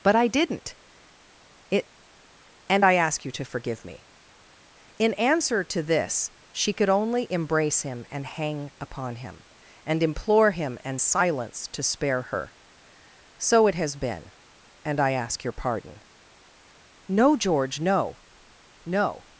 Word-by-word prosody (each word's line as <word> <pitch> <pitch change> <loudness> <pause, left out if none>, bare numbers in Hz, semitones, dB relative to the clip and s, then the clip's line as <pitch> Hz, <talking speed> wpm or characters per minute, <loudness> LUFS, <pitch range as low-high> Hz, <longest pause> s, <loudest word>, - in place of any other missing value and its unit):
But 200 +2 +6
I 235 +1 +6
didn't 290 +8 -1 0.9
it, - - 0 0.8
and 195 +1 +6
I 185 -1 +8
ask 160 -4 +2
you 135 - -7
to 135 +2 -6
forgive 120 -2 -7
me." - - -17 0.9
In 225 0 +3
answer 245 - +2
to 170 -4 -3
this 160 0 0 0.2
she 210 - 0
could 205 -1 +1
only 220 +4 +1
embrace 155 -3 +1
him 125 -5 -9
and 140 -1 -8
hang 150 0 -6
upon 130 -3 -9
him, 125 +1 -15 0.4
and 160 +2 -1
implore 210 +7 +4
him 150 - -6
and 130 -1 -5
silence 135 -6 +1
to 145 - -8
spare 135 -3 0
her. - - -7 0.8
"So 225 -2 +6
it 200 - +3
has 155 -4 -3
been, 120 - -7 0.5
and 150 -1 -2
I 135 -1 +3
ask 125 -4 -3
your - - -4
pardon." - - -6 1.1
"No, 240 +10 +5
George, 145 - 0
no; 190 +3 0 0.7
no." 195 +4 -2
160 Hz, 140 wpm, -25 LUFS, 135-205 Hz, 1.1 s, I